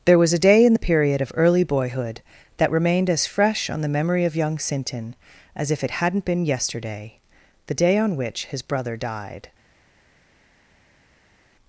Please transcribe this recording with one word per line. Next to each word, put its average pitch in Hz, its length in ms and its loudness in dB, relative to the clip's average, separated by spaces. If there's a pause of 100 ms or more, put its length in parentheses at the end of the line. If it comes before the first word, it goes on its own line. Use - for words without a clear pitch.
There 175 120 8
was 170 160 4
a 170 60 0
day 208 260 6
in 233 80 6
the 220 60 4
period 147 440 0
of 131 140 -6
early 175 300 4
boyhood 127 560 -4 (360)
that 156 140 2
remained 170 380 2
as 160 180 0
fresh 214 420 0
on 156 120 -6
the 151 80 -2
memory 165 340 0
of 165 120 -2
young 156 220 -2
Sinton 123 580 -6 (420)
as 147 140 -4
if 151 120 -2
it 131 80 -4
hadn't 175 320 -2
been 175 220 -2
yesterday 113 720 -6 (500)
the 143 80 -4
day 175 220 2
on 214 180 0
which 123 300 -6
his 131 160 -8
brother 123 340 -6
died. 107 540 -10 (2250)